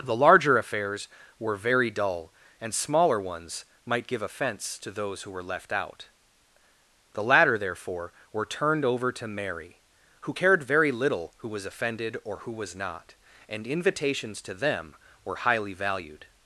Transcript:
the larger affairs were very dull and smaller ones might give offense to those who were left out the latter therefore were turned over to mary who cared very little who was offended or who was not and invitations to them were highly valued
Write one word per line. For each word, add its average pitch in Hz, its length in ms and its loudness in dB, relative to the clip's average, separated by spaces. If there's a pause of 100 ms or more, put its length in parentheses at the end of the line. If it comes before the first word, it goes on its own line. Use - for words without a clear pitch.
the 123 120 0
larger 143 420 8
affairs 104 500 -2 (300)
were 110 180 -2
very 120 360 2
dull 95 420 -2 (260)
and 113 140 -6
smaller 147 480 4
ones 85 440 -10 (200)
might 120 220 -2
give 117 160 -4
offense - 560 -6
to - 100 -10
those 101 340 -6
who 104 80 -12
were 92 120 -8
left 90 280 -8
out 98 380 -6 (1040)
the 104 100 -6
latter 135 340 6
therefore 90 560 -6 (180)
were 107 140 -2
turned 151 400 0
over 123 260 0
to 117 160 -10
mary 92 540 -8 (400)
who - 120 -8
cared 180 320 4
very 143 280 4
little 117 480 -2
who 117 100 -10
was 104 160 -6
offended 113 600 -6
or 98 140 -8
who 127 120 -10
was 104 240 -8
not 92 400 -10 (340)
and 110 180 -8
invitations 139 760 -2
to 101 120 -10
them 92 420 -2 (280)
were 95 220 -4
highly 107 260 2
valued 90 540 -6 (180)